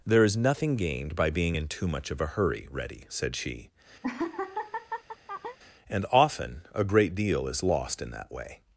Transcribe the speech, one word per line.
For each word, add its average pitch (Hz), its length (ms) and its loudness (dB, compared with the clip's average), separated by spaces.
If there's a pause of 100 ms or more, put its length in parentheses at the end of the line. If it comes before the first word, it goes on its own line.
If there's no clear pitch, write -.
"There 110 180 8
is 104 120 6
nothing 135 420 2
gained 76 380 -2
by 82 140 4
being 85 280 2
in 78 120 -2
too - 220 -4
much 71 240 -4
of 69 80 -6
a 78 60 2
hurry, 80 440 0
Reddy," 60 380 -8
said - 260 -4
she, - 360 -8 (2250)
"and 98 240 -2
often 80 600 4
a 104 120 0
great 101 320 4
deal 85 320 0
is 65 160 -4
lost 76 360 0
in 58 120 -8
that 55 200 -12
way. 62 280 -12 (160)